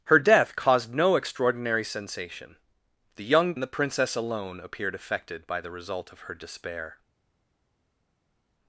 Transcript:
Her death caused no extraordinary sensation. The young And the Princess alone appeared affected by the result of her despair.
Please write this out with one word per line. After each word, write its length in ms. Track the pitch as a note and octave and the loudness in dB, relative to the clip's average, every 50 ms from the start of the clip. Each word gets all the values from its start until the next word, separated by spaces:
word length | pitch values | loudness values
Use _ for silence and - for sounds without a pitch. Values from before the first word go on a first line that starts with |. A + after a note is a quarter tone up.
| _ | _
Her 140 | - D#3 D3+ | 6 4 6
death 360 | C3+ F#3 A3 F3 B2 - - | 8 8 6 6 6 2 -2
caused 380 | - - C#3 B2+ B2 A2+ A2+ A#2+ | 0 4 4 4 4 2 -2 0
no 220 | C#3 E3 F#3+ F#3 | 2 4 4 4
extraordinary 680 | C#3+ - - - - B2+ B2 B2 A#2+ A#2+ A#2 A2+ A2+ G#2+ | 2 0 -4 -4 2 2 2 2 0 -2 0 0 0 -2
sensation. 720 | - - A2 G2+ G2 - G2+ F2+ F2 - - - - F2 _ _ _ _ _ _ _ _ _ _ _ _ | -4 -8 -8 -8 -8 -10 -10 -10 -10 -12 -16 -16 -18 -20 _ _ _ _ _ _ _ _ _ _ _ _
The 80 | - G2+ | -14 -2
young 320 | A2+ C#3+ D#3+ F3 F3+ E3 | 4 4 4 4 2 -4
And 80 | B2+ | -6
the 60 | C3 | -8
Princess 480 | B2+ - - C#3+ C#3 - - C3 A#2+ - | -8 -2 -2 -2 -2 0 -2 -2 0 0
alone 440 | B2 A2+ A#2 A2+ G#2+ G2 F#2 F2+ F#2 | -4 -4 -4 -4 -6 -6 -8 -10 -12
appeared 360 | E2+ F2+ - - G#2 G2 F2+ | -12 -14 -10 -6 -6 -6 -6
affected 520 | F2+ - - G#2+ G2 _ - F2 E2 - | -6 -6 -6 -6 -6 _ -10 -14 -14 -8
by 140 | - F2+ F2 | -6 -6 -6
the 100 | E2+ F2 | -6 -8
result 400 | F2 F2 F2 G2 F#2+ F2+ F2 - | -12 -12 -10 -8 -8 -8 -8 -12
of 100 | - - | -20 -18
her 140 | - - F2 | -14 -14 -14
despair. 640 | D#2 - - - - - F2 E2+ E2+ D#2+ D#2+ - _ _ _ _ _ _ _ _ _ _ _ _ _ _ _ _ _ _ _ _ _ _ _ _ _ _ _ _ _ _ _ _ _ _ | -14 -14 -16 -16 -12 -10 -10 -8 -8 -10 -12 -14 _ _ _ _ _ _ _ _ _ _ _ _ _ _ _ _ _ _ _ _ _ _ _ _ _ _ _ _ _ _ _ _ _ _